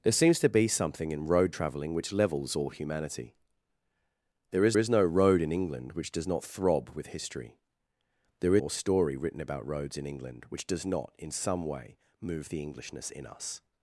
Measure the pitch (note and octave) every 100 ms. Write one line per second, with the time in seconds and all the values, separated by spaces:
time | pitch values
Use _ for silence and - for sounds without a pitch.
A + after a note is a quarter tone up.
0 | - - E3 E3+ C#3+ A2 A2 - E2 -
1 | D#2+ D2+ D#2 F2 F#2 - D#2 C2 D2+ E2
2 | - G2+ G#2 D2 C2+ D#2 C#2 - D2+ D#2
3 | D#2 - A#1+ _ _ _ _ _ _ _
4 | _ _ _ _ _ F#2 G#2+ G#2+ A2+ A2+
5 | F2+ F2 G2 F#2 D#2 F2 F2+ C2 B1+ F2
6 | D#2+ E2+ E2+ E2+ - - F#2 D2+ B1 D2+
7 | - D#2+ - C2+ A1+ _ _ _ _ _
8 | _ _ _ _ F2+ G2 D2 - - F#2+
9 | D#2 C2+ D#2+ E2 C#2+ D2 A#1+ D2+ C#2+ D2
10 | C#2+ C#2+ B1+ B1 - - - F2 F#2+ F2
11 | A#1+ _ D#2 - - F2+ D#2+ C#2 A#1+ -
12 | _ _ F2 E2 C#2+ D#2 D2 B1+ - C2+
13 | - - A#1+ - - - _ _